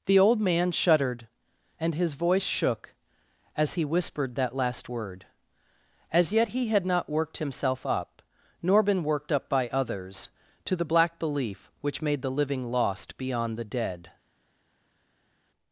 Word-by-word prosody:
The 195 0 +6
old 215 +3 +6
man 180 -2 +3
shuddered, 135 -9 +3 0.5
and 165 -1 0
his 170 -1 0
voice 175 +6 +2
shook, - - -1 0.6
as 150 -1 +1
he 170 -3 0
whispered 145 -5 -1
that 130 -1 -1
last 125 -2 -2
word. 105 -7 -7 0.9
As 175 +4 +3
yet 225 +1 +4
he 250 -2 -1
had 205 -4 +3
not 180 -3 +1
worked 155 +1 -2
himself 135 -3 -2
up, 90 - -3 0.4
nor 200 +5 +6
been 195 -3 +2
worked 150 0 -2
up 145 -3 0
by 130 -3 +1
others, 100 -8 -3 0.3
to 185 - +1
the 170 - -1
black 165 +1 +3
belief 140 - -3
which 145 +2 -3
made 145 -3 0
the 130 - -2
living 140 -1 -1
lost 120 -5 -1
beyond 120 -4 -2
the 115 - -5
dead. 95 -7 -4
145 Hz, 155 wpm, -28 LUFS, 125-170 Hz, 0.9 s, The